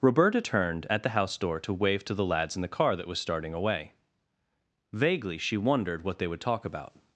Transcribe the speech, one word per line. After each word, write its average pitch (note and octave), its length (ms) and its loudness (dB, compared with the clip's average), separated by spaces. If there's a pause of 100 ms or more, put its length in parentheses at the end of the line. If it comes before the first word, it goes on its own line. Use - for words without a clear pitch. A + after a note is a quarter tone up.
Roberta E3+ 400 6
turned F2 520 0
at G#2+ 120 0
the - 80 -2
house G#2 280 0
door E2 220 -2
to - 120 -6
wave G2 320 2
to G#2+ 100 -4
the G2 100 0
lads E2 300 0
in F#2+ 60 -4
the F2+ 80 -2
car C3 280 2
that E2 100 -8
was F2 120 -6
starting D#2+ 360 -4
away. F2+ 380 -2 (1000)
Vaguely A2+ 460 0
she - 180 -2
wondered G2 480 0
what F#2 140 -4
they F#2+ 80 0
would E2+ 140 -4
talk A#2 260 -2
about. D#2 320 -10 (160)